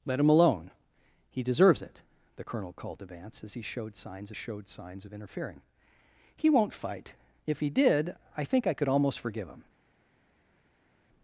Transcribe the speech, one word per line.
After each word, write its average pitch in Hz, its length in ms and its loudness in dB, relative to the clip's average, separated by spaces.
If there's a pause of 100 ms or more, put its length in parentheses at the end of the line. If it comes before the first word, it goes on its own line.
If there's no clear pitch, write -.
"Let 127 140 -2
him 147 100 6
alone. 147 420 4 (580)
He 127 140 -6
deserves 127 400 4
it," - 180 -18 (340)
the 98 80 -12
colonel 95 300 -8
called - 260 -10
to 101 60 -12
Vance 90 380 -14
as 107 100 -10
he 117 80 -8
showed 110 340 -8
signs 101 360 -10
showed 107 360 -10
signs 95 380 -12
of 98 80 -14
interfering. 104 480 -8 (760)
"He - 140 2
won't 240 240 4
fight. - 420 -10 (320)
If 151 140 0
he 147 80 0
did, 170 480 4 (200)
I 147 60 -2
think 254 240 2
I 165 60 2
could 135 160 -2
almost 143 320 2
forgive 104 260 -4
him." 64 160 -16 (1600)